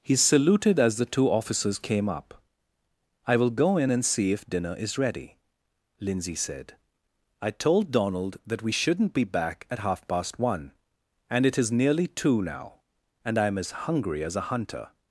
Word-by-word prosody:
He 135 - +2
saluted 175 +10 +6
as 115 -2 +4
the 120 - +1
two 130 +2 +2
officers 105 -2 0
came 105 -2 -1
up. 85 -7 -9 0.9
"I 120 0 +5
will 120 0 +3
go 160 +11 +3
in 135 -5 +2
and 125 0 +1
see 105 -6 +2
if 100 0 -4
dinner 90 0 -4
is 110 +3 -5
ready," 130 -4 -3 0.6
Lindsay 95 -4 -5
said. - - -5 0.7
"I - - -2
told 195 +7 +2
Donald 95 -6 -1
that 115 +1 -5
we 110 -1 -3
shouldn't 175 - +1
be 130 - +2
back 85 -4 -4
at 125 -2 -6
half 95 -3 -4
past 90 +3 -4
one, 95 - -2 0.6
and 125 +2 +3
it 135 - +2
is 120 -2 +2
nearly 145 +8 +3
two 130 - +1
now, 80 -6 -9 0.4
and 115 0 -1
I 105 - +3
am 100 -2 -2
as 90 - -5
hungry 130 - -3
as 80 +2 -5
a - - -3
hunter." 115 -5 -6
115 Hz, 185 wpm, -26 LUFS, 95-135 Hz, 0.9 s, saluted